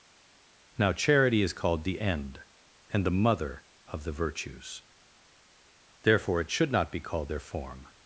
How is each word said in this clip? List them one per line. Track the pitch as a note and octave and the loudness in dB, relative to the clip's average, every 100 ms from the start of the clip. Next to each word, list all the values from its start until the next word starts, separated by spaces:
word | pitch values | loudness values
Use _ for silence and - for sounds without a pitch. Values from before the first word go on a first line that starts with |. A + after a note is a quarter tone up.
| _ _ _ _ _ _ _ - | _ _ _ _ _ _ _ 2
Now | G2+ | 2
charity | E2+ - D3 C3 A2 | 4 4 6 6 4
is | F#2 | 2
called | - F2+ E2 | 0 0 0
the | F2 F2 | -2 -2
end | G#2 D#2+ C2+ C#2 - _ _ _ _ | -2 -2 -4 -12 -20 _ _ _ _
and | G#2+ F2+ | -2 0
the | |
mother | F#2 A2 G2+ D2 C2 - _ - | 2 2 2 -4 -8 -18 _ -12
of | D#2+ | -8
the | D2 | -8
virtues. | D2+ D#2+ - - B1+ - - _ _ _ _ _ _ _ _ _ _ _ _ | -4 -4 -4 -12 -14 -16 -16 _ _ _ _ _ _ _ _ _ _ _ _
Therefore | A2 G#2+ - F2 | 4 4 2 -2
it | E2 | -2
should | - D#3 | -2 0
not | A2+ E2 | 2 0
be | F2 | -6
called | - E2+ D2 | -6 -6 -4
their | D2 | -8
form. | - D#2 C2 C2 B1+ - | -6 -10 -8 -14 -18 -20